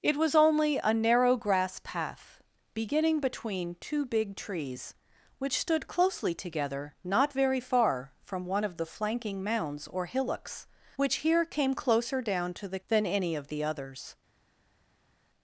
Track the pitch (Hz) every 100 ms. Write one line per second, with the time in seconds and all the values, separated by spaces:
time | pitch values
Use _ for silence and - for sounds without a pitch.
0 | 285 285 320 311 311 302 302 285 - 226
1 | 220 240 247 254 208 185 185 - - 175
2 | 147 - - - _ _ _ - 220 294
3 | 320 311 262 - 220 190 175 175 - 294
4 | 269 226 208 196 - 185 139 127 - -
5 | _ _ _ _ 269 - - 320 - -
6 | 381 - 202 170 180 156 143 139 147 _
7 | 180 196 285 262 269 262 - 254 208 131
8 | 135 _ - 185 180 196 208 165 160 -
9 | 214 233 214 196 196 226 156 147 - 185
10 | 175 254 247 - - - - _ - -
11 | 277 - 320 330 330 - 269 262 - 226
12 | 233 262 226 185 175 175 196 185 _ 220
13 | 214 196 180 156 139 151 151 151 135 131
14 | - - _ _ _ _ _ _ _ _
15 | _ _ _ _